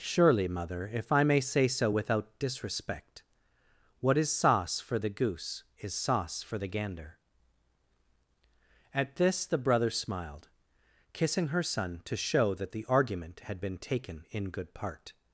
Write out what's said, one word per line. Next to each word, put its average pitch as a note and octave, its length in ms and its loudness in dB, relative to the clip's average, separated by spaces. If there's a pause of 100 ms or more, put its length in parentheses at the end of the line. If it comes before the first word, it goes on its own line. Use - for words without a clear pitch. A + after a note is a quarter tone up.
"Surely, C3 440 6
mother, F2+ 400 -4
if A2 240 -4
I D3 120 6
may C#3+ 160 6
say C3 280 2
so A#2 240 2
without G#2+ 480 0
disrespect, - 840 -6 (760)
what C3+ 160 2
is D3+ 160 0
sauce A2 480 2
for - 180 -4
the G#2 120 0
goose G2 540 -4 (140)
is G2+ 160 -8
sauce G#2 480 -2
for - 160 -6
the F#2+ 100 -4
gander." F2+ 500 -6 (1800)
At C3+ 220 -2
this F3+ 300 2
the D#3+ 120 0
brother A#2+ 320 4
smiled, E2 580 -6 (640)
kissing E3 360 0
her E3+ 140 -2
son F2+ 440 -4
to A#2 100 -4
show A2 380 2
that F#2+ 180 -6
the A2 160 -8
argument G#2 520 0
had F#2+ 200 -10
been F#2+ 180 -4
taken G2 520 -6
in G2+ 200 -4
good F2+ 220 -8
part. - 400 -10 (220)